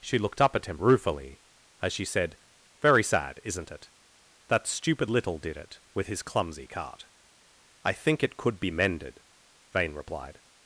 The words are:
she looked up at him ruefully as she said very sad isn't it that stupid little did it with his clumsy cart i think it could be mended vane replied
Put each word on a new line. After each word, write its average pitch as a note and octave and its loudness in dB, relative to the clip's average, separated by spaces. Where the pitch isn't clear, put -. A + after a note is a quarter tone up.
she - -2
looked G#2 0
up C#3 4
at - -2
him E2 -8
ruefully E2 2
as F#2 0
she G2+ -4
said F2 -2
very C3 6
sad C#2+ -2
isn't F2+ -8
it - -18
that A2+ 2
stupid - -2
little G#2+ 0
did D2+ -8
it - -16
with G2 -2
his G2+ -6
clumsy D#2+ -4
cart - -10
i F#2+ 0
think - 2
it - -2
could A#2 -2
be F2+ 0
mended E2 0
vane E2+ 0
replied C#2+ -10